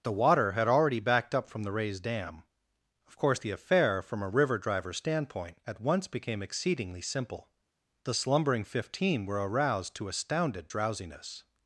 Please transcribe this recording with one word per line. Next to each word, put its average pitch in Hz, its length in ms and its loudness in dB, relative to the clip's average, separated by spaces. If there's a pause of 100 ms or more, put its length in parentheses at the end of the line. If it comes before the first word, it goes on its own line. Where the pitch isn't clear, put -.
The 117 80 -2
water 113 420 4
had 110 140 2
already 135 320 4
backed 120 360 2
up 131 120 0
from 110 160 -6
the 101 80 -2
raised 101 320 -2
dam. 113 400 -6 (600)
Of - 120 -20
course 135 220 2
the 110 140 -4
affair, 107 500 2
from 104 220 -6
a 98 60 -4
river 127 280 4
driver's 92 400 -2
standpoint, 139 600 -4 (100)
at 104 140 -10
once 165 260 0
became 113 340 -6
exceedingly 95 600 -4
simple. 113 500 -6 (540)
The 127 100 -2
slumbering 135 500 2
fifteen 127 600 0
were 101 160 -2
aroused 104 540 -2
to 101 140 -6
astounded 127 600 -4
drowsiness. 104 760 -6 (220)